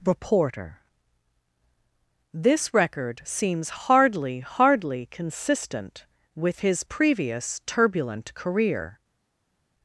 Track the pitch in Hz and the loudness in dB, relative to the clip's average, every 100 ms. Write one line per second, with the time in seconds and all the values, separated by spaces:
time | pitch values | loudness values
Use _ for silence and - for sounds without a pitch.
0 | 180 175 - 202 143 110 85 - _ _ | 0 -2 2 2 2 -4 -14 -16 _ _
1 | _ _ _ _ _ _ _ _ _ _ | _ _ _ _ _ _ _ _ _ _
2 | _ _ _ 165 196 311 - 220 170 - | _ _ _ 2 4 4 2 2 2 -2
3 | 123 117 - - 196 170 156 - - 262 | -6 -8 -10 -4 -2 -2 -6 -8 4 6
4 | 269 196 135 127 127 - 262 269 165 127 | 6 2 -6 -6 -8 4 4 4 0 -6
5 | 120 - 170 - - 294 - 120 95 - | -8 -8 -8 -6 -2 -2 -2 -8 -8 -16
6 | _ _ _ - 175 - 196 180 - - | _ _ _ -4 -4 0 -2 -2 -6 0
7 | 302 233 131 117 - - - - 226 180 | 2 2 -2 -4 -8 -10 -6 2 2 2
8 | 123 107 - - 180 185 220 120 82 104 | -4 -6 -10 -8 -4 0 0 -2 -6 -14
9 | _ _ _ _ _ _ _ _ | _ _ _ _ _ _ _ _